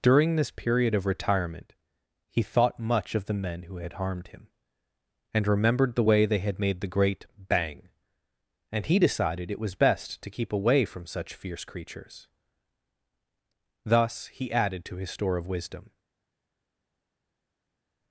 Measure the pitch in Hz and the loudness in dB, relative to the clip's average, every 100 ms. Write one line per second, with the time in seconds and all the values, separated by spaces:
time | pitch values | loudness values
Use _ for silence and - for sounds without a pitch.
0 | 123 135 160 160 143 - 117 120 120 104 | 6 6 4 2 -2 -2 0 2 2 2
1 | 95 92 - 98 85 82 - _ _ _ | 0 -2 0 0 0 -8 -16 _ _ _
2 | _ _ _ - 110 - 117 - 113 117 | _ _ _ -2 0 2 2 0 0 0
3 | - 110 101 104 95 85 82 90 87 92 | 0 -4 -2 -4 -2 -6 -8 -8 -8 -4
4 | 95 90 - - - _ _ _ _ _ | -4 -4 -10 -18 -20 _ _ _ _ _
5 | _ _ _ 107 104 104 110 123 131 120 | _ _ _ 0 2 4 4 4 2 2
6 | 107 107 107 104 101 90 101 92 92 98 | 4 6 4 2 0 0 -2 0 -2 2
7 | 98 98 - - 95 92 80 71 - _ | 2 2 -10 -20 -2 -2 0 -8 -20 _
8 | _ _ _ _ _ _ _ 110 101 190 | _ _ _ _ _ _ _ -6 0 2
9 | 175 - 87 87 90 104 107 - 135 101 | 2 2 -2 -2 -6 -4 -6 2 2 2
10 | - - 101 - 117 101 104 139 110 90 | -6 -14 -12 -8 -4 0 2 2 0 -6
11 | 82 90 85 - 92 85 - 90 82 - | -10 -8 -10 -10 -10 -10 -10 -12 -12 -14
12 | - - - _ _ _ _ _ _ _ | -16 -20 -20 _ _ _ _ _ _ _
13 | _ _ _ _ _ _ _ _ 107 117 | _ _ _ _ _ _ _ _ 2 4
14 | 113 - - - 127 117 104 90 - 92 | 4 -4 -16 -10 -2 0 0 -2 -8 -8
15 | 95 - 98 90 85 90 - 82 - _ | -8 -4 -2 -2 -2 -6 -6 -14 -16 _
16 | _ _ _ _ _ _ _ _ _ _ | _ _ _ _ _ _ _ _ _ _
17 | _ _ _ _ _ _ _ _ _ _ | _ _ _ _ _ _ _ _ _ _
18 | _ | _